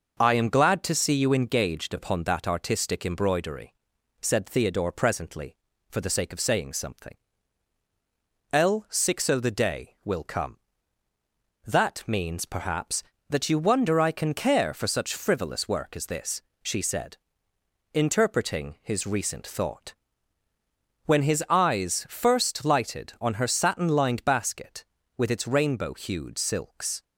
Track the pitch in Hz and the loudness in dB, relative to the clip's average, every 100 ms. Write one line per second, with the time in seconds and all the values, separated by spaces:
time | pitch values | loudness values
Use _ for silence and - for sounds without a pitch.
0 | _ _ 120 120 117 135 156 185 - 165 | _ _ 4 4 4 4 4 2 -2 -2
1 | - 143 135 135 120 123 95 78 - - | 0 2 2 2 2 2 0 -2 -6 -8
2 | - 90 85 85 - 87 - 110 - 92 | -2 -2 0 -2 0 -4 -2 -4 -2 -4
3 | 92 82 98 90 82 67 58 _ _ _ | -4 0 2 0 -2 -10 -12 _ _ _
4 | _ _ - 117 98 131 107 90 87 - | _ _ 0 0 2 0 2 0 -2 2
5 | 123 - 82 78 67 _ _ _ _ - | 0 0 -8 -10 -12 _ _ _ _ -4
6 | 92 - 87 87 - 110 69 - 73 - | -2 -2 -2 -4 0 0 -2 -8 -8 -12
7 | - - _ _ _ _ _ _ _ _ | -20 -20 _ _ _ _ _ _ _ _
8 | _ _ _ _ _ 143 175 214 - - | _ _ _ _ _ 2 4 2 -2 -2
9 | - 180 - 135 120 107 107 69 64 _ | 0 0 0 2 0 0 -2 -2 -12 _
10 | - 90 - 92 69 55 _ _ _ _ | -4 -4 -4 -6 -6 -10 _ _ _ _
11 | _ _ _ _ _ _ - 165 214 - | _ _ _ _ _ _ 0 2 2 -4
12 | - 107 82 85 - 95 95 82 - - | -2 -2 -2 -4 -6 -4 -2 -4 -4 -6
13 | - _ _ 143 - 156 170 262 208 160 | -8 _ _ -4 0 2 4 4 4 4
14 | 160 - 156 147 254 277 87 - 107 - | 2 0 -2 0 2 2 2 -2 -2 -2
15 | - - - 151 82 60 - 90 - 85 | -4 -4 0 0 -2 -6 -2 -4 -4 -12
16 | - 82 - - _ _ - 107 - 101 | -8 -8 -6 -8 _ _ -6 -4 -2 -4
17 | - - _ _ _ _ _ _ _ 151 | -6 -16 _ _ _ _ _ _ _ 0
18 | 151 - 220 123 - 82 71 - - 101 | 2 4 2 2 -2 -4 -6 -12 -6 -4
19 | 101 104 - - - - 85 - - _ | -2 -2 -2 -6 -10 -4 -4 -4 -18 _
20 | _ _ _ _ _ _ _ _ _ _ | _ _ _ _ _ _ _ _ _ _
21 | - 147 143 151 - 175 175 110 90 - | 2 4 4 0 2 4 4 2 -2 -4
22 | - - 240 247 - - 151 143 110 - | -6 2 4 4 0 -2 2 2 2 -8
23 | - - 117 107 123 - 175 - 170 147 | -12 -4 -2 0 -2 2 0 2 2 2
24 | 131 120 - 127 - - - - _ _ | 2 2 2 2 0 -8 -14 -16 _ _
25 | _ - 117 117 - 139 151 120 82 - | _ -2 0 0 2 2 2 0 -4 -6
26 | - 87 62 - - 98 - _ - - | -4 -4 -4 -6 -2 -2 -4 _ -6 -6
27 | _ | _